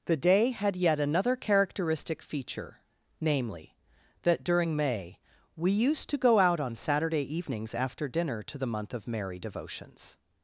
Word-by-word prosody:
The 165 - +2
day 190 - +5
had 205 -5 -1
yet 170 -4 +3
another 175 - +2
characteristic 190 - 0
feature, 140 -4 -7 0.4
namely, 125 - -2 0.5
that 175 -1 +2
during 175 -3 +2
May 115 - -2 0.4
we 175 +4 +1
used 250 +9 +1
to 290 - 0
go 240 -5 +6
out 175 -3 +5
on 125 -5 -3
Saturday 150 +4 0
evenings 135 -7 -5
after 130 +4 -2
dinner 135 -7 -2
to 145 - -9
the 135 - -2
'Month 105 -1 -5
of 115 -5 -6
Mary' 95 -6 -5
devotions. - - -10
155 Hz, 155 wpm, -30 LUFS, 125-180 Hz, 0.5 s, go